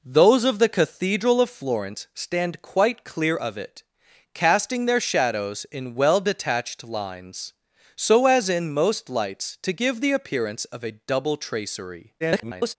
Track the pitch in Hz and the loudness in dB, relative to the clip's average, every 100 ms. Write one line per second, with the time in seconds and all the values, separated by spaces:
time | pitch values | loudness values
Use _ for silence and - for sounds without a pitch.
0 | 131 135 185 254 240 202 226 196 156 - | 2 6 8 8 2 2 0 2 0 0
1 | 185 202 233 240 240 - 135 113 98 104 | -2 0 2 2 0 -2 -2 -2 -2 -10
2 | - - - 175 175 165 - 190 226 233 | -16 -14 -6 -4 -4 -6 -4 2 2 0
3 | - - 160 165 120 104 - - _ _ | -12 -2 -2 0 -4 -6 -12 -14 _ _
4 | _ _ _ - 165 202 - 247 240 240 | _ _ _ 0 4 4 2 -2 0 0
5 | - 170 123 110 101 104 - 139 127 117 | 0 0 0 0 -4 -6 -10 -10 -8 2
6 | 143 190 190 190 151 120 - - 117 110 | 4 4 2 -4 -2 -2 -4 -14 -8 -8
7 | 98 92 92 - - _ _ _ _ - | -6 -10 -14 -14 -14 _ _ _ _ -8
8 | - 220 262 262 190 175 165 143 180 214 | 4 4 6 4 2 -2 -2 0 0 0
9 | - 123 101 98 - - - 175 247 233 | -4 -4 -4 -6 -12 -8 -8 -2 -2 0
10 | 277 277 - 135 110 107 - 117 117 107 | 0 -2 -2 -2 -2 -4 -10 -8 -10 -10
11 | - 131 143 147 - 117 104 - 92 87 | -4 -2 0 -4 -4 -6 -6 -10 -10 -12
12 | - _ 160 180 113 92 226 | -16 _ -4 -4 -6 -6 -6